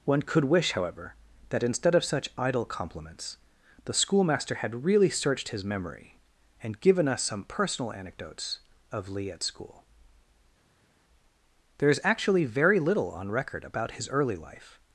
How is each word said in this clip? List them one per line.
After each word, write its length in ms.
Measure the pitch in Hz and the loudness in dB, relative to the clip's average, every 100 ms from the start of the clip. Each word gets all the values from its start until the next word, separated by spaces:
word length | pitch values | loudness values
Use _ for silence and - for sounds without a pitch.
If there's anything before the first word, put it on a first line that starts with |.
One 160 | - 143 | 2 2
could 240 | - 170 | 2 2
wish, 260 | 135 175 156 | 4 2 2
however, 440 | - 87 - 85 - - - - | -2 -4 -6 -16 -18 -20 -20 -6
that 140 | 123 | -2
instead 320 | 120 117 175 | 0 2 4
of 80 | 175 | 4
such 280 | - 143 - - | 2 -4 -4 -4
idle 280 | 127 127 | -2 0
compliments, 720 | 110 - 87 82 78 82 - - _ _ _ - | -4 -6 -8 -8 -14 -12 -14 -14 _ _ _ -14
the 80 | - | -4
schoolmaster 600 | - - 196 180 135 - | -2 2 4 4 2 -2
had 280 | 123 113 117 | -4 -4 -2
really 260 | 156 208 185 | 2 4 4
searched 400 | - 147 131 - | 2 0 -2 -4
his 160 | 107 | -6
memory 540 | 98 101 87 58 - _ _ _ _ _ | -4 -4 -4 -10 -20 _ _ _ _ _
and 200 | 113 110 | -10 2
given 260 | 185 180 151 | 4 4 2
us 140 | 117 | 0
some 220 | - 104 - | -4 -6 -8
personal 440 | - 202 - 117 | -4 -4 -4 -8
anecdotes 680 | 104 92 - 78 - - - _ _ _ | -8 -12 -12 -14 -10 -10 -10 _ _ _
of 180 | 113 95 | -8 -6
Lee 220 | 98 98 | -6 -6
at 120 | 85 | -6
school. 420 | - - - - _ _ - _ _ _ _ _ _ _ _ _ _ _ _ _ _ _ _ - | -8 -8 -16 -16 _ _ -20 _ _ _ _ _ _ _ _ _ _ _ _ _ _ _ _ 2
There 120 | 147 | 2
is 100 | 135 | 4
actually 400 | 190 226 - 190 | 2 2 2 4
very 360 | 139 113 165 208 | 2 4 4 4
little 300 | 151 202 90 | 2 0 -2
on 200 | 85 98 | -6 -4
record 340 | 113 139 80 | -4 -4 -10
about 280 | - 113 113 | -6 -4 -4
his 160 | - 113 | -6 -2
early 280 | 135 131 90 | 0 0 -2
life. 440 | 76 - - - _ | -8 -18 -20 -20 _